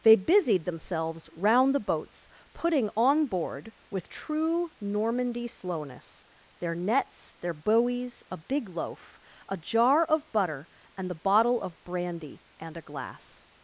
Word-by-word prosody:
They 220 Hz, 0 st, +11 dB
busied 225 Hz, -, +4 dB
themselves 165 Hz, -1 st, -3 dB
round 245 Hz, +10 st, +5 dB
the -, -, +4 dB
boats, 165 Hz, -7 st, -2 dB, 0.3 s
putting 305 Hz, -10 st, +1 dB
on 280 Hz, +6 st, +5 dB
board, 190 Hz, +2 st, -4 dB, 0.2 s
with 190 Hz, -3 st, -5 dB
true 320 Hz, +2 st, -1 dB
Normandy 235 Hz, +4 st, -1 dB
slowness, 165 Hz, -, -5 dB, 0.3 s
their 170 Hz, -1 st, -2 dB
nets, 205 Hz, +10 st, 0 dB
their 175 Hz, 0 st, -2 dB
buoys, 240 Hz, +9 st, +1 dB
a 185 Hz, -, -4 dB
big 240 Hz, -, -3 dB
loaf, 170 Hz, -2 st, -7 dB, 0.3 s
a 195 Hz, -, -3 dB
jar 240 Hz, -, +4 dB
of 310 Hz, -1 st, 0 dB
butter, 165 Hz, -, 0 dB, 0.3 s
and 185 Hz, -1 st, -4 dB
the 180 Hz, -, -4 dB
bottle 220 Hz, +8 st, +4 dB
of 170 Hz, -, -7 dB
brandy 175 Hz, -4 st, -5 dB, 0.2 s
and 165 Hz, 0 st, -8 dB
a -, -, -8 dB
glass. 145 Hz, -2 st, -6 dB
210 Hz, 140 wpm, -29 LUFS, 170-250 Hz, 0.3 s, They